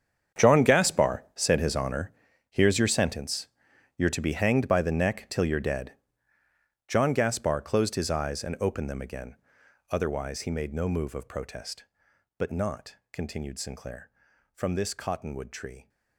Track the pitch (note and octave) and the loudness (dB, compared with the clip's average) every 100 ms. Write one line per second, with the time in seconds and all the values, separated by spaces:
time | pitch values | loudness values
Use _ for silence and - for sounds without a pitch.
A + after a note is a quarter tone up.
0 | _ _ _ - A#2 D3+ B2 D3 F#3 - | _ _ _ 6 8 8 8 6 4 2
1 | C2+ B1+ - - - D#2 D#2+ D2+ C2+ C2 | 2 0 -10 -4 2 2 2 0 -2 -4
2 | G2 _ _ _ _ - G2 F#2+ A2 - | -6 _ _ _ _ 4 4 6 2 2
3 | F2 D2+ C#2 - - _ _ _ _ - | 0 -2 -8 -8 -10 _ _ _ _ 0
4 | F2 - D#2+ D2 G#2 B2+ - F2+ E2 D#2+ | 0 2 -2 2 2 2 4 2 2 2
5 | F#2 - - - E2+ D#2 D2 C2+ B1+ _ | 0 0 -6 -2 0 0 -2 -4 -8 _
6 | _ _ _ _ _ _ _ _ _ A2 | _ _ _ _ _ _ _ _ _ 2
7 | C#3+ B2+ A2+ - E2 D2 - G#2+ A2 - | 2 2 0 0 -2 -2 0 0 2 -2
8 | D#2+ D#2 C#2+ D2 - E2+ G2 - C#2+ C2+ | -2 -2 -2 -4 -6 -2 -2 -2 -6 -8
9 | C2 C2 B1 - _ _ _ _ _ F2+ | -8 -10 -12 -18 _ _ _ _ _ -2
10 | E2+ C#2+ C2+ C#2+ - D#2+ D2 D2+ F2+ F2 | 0 -2 -6 -8 -4 -4 -4 -2 -2 -2
11 | C#2+ C#2 - - C2 B1 - - _ _ | -4 -8 -10 -10 -10 -12 -12 -16 _ _
12 | _ _ _ _ - E2+ G2+ C#2 - _ | _ _ _ _ -4 -2 -4 -6 -16 _
13 | _ - E2 D#2 C#2+ C#2 - C2 C2 B1 | _ -10 -8 -8 -8 -10 -12 -10 -12 -14
14 | - _ _ _ _ _ F#2 F2+ G2+ - | -18 _ _ _ _ _ -4 -2 -4 -6
15 | - F2 D#2+ C2+ B1+ - C2 C2 _ _ | -6 -6 -6 -8 -10 -12 -14 -14 _ _
16 | _ | _